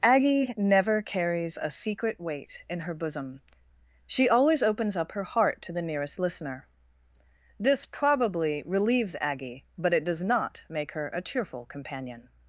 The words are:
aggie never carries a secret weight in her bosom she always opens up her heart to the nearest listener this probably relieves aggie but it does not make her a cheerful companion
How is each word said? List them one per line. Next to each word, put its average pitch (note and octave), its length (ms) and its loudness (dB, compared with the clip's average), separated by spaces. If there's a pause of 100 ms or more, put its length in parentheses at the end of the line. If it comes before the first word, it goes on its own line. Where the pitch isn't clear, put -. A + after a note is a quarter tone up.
aggie C4+ 520 4
never G3+ 460 4
carries E3+ 560 -2
a D3+ 120 -4
secret G#3+ 520 -2
weight D3+ 480 -8
in E3+ 100 -6
her E3 140 -6
bosom D3 480 -6 (640)
she C4 220 2
always C4+ 340 6
opens G#3+ 320 0
up E3 160 -2
her G3 140 -6
heart - 380 0
to E3+ 100 -10
the F3 80 -2
nearest D3 360 -4
listener D#3 480 -4 (960)
this B3+ 260 2
probably F3 800 0
relieves G3+ 540 0
aggie C3+ 460 -6 (120)
but E3+ 160 2
it D#3 120 2
does E3+ 180 -2
not G3+ 460 -2
make D3+ 240 -6
her D3 160 -6
a F3+ 120 -6
cheerful C#3 440 -6
companion C3 640 -10 (180)